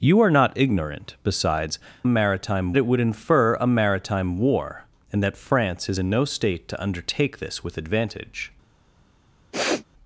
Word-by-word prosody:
You 175 - +7
are 220 -6 +6
not 135 -5 +5
ignorant, 95 - -1
besides, 80 0 -1 0.3
maritime 100 -5 +1
it 135 - +4
would 125 +1 +2
infer 115 +2 +3
a 125 - -1
maritime 100 -5 +1
war, 130 +6 0 0.3
and 105 - 0
that 100 0 -1
France 105 -10 -1
is 95 -1 -2
in 95 0 -1
no 125 +7 +2
state 120 - -2
to - - -8
undertake 100 - -2
this - - -8
with 85 -1 -9
advantage." 105 +7 -4
105 Hz, 145 wpm, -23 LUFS, 95-125 Hz, 0.3 s, You